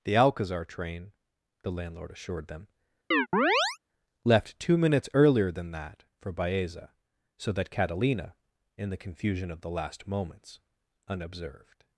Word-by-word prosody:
The 105 Hz, +3 st, +2 dB
Alcazar 110 Hz, -9 st, +4 dB
train, 85 Hz, +2 st, -9 dB, 0.5 s
the 95 Hz, -, -4 dB
landlord 85 Hz, -1 st, -9 dB
assured 90 Hz, -4 st, -9 dB
them, 80 Hz, +7 st, -13 dB, 1.6 s
left 115 Hz, -3 st, +4 dB
two 170 Hz, -1 st, +4 dB
minutes 155 Hz, -6 st, +4 dB
earlier 135 Hz, -10 st, +7 dB
than 85 Hz, -1 st, -9 dB
that 75 Hz, -1 st, -11 dB
for 95 Hz, -, -8 dB
Baeza, 90 Hz, 0 st, -3 dB, 0.4 s
so -, -, -3 dB
that -, -, -3 dB
Catalina, 95 Hz, +6 st, -1 dB, 0.4 s
in 100 Hz, -, -5 dB
the 95 Hz, -, -6 dB
confusion 95 Hz, 0 st, -4 dB
of 80 Hz, 0 st, -11 dB
the 85 Hz, -, -9 dB
last 85 Hz, -, -7 dB
moments, 100 Hz, -5 st, -7 dB, 0.5 s
unobserved. 90 Hz, -2 st, -10 dB
90 Hz, 130 wpm, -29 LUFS, 85-105 Hz, 1.6 s, earlier